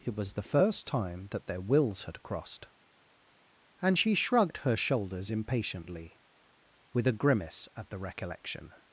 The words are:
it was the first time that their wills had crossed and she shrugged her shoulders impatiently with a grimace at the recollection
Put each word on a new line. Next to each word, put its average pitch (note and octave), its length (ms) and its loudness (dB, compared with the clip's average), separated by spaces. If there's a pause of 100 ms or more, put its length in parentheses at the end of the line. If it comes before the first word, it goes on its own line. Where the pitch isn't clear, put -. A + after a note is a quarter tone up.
it A2+ 120 -2
was G#2 180 -2
the G#2+ 80 -4
first F3+ 460 2
time F#2+ 400 -2
that - 180 -6
their F#2 160 -4
wills A2+ 440 2
had - 180 -12
crossed - 440 -8 (1160)
and F#3 160 4
she A3 180 4
shrugged G3+ 440 2
her A#2 180 2
shoulders F#2+ 520 0
impatiently F#2 920 -4 (720)
with A#2+ 160 2
a B2+ 40 4
grimace A2 640 2
at G#2+ 140 -12
the G2 80 -8
recollection F2 760 -8 (200)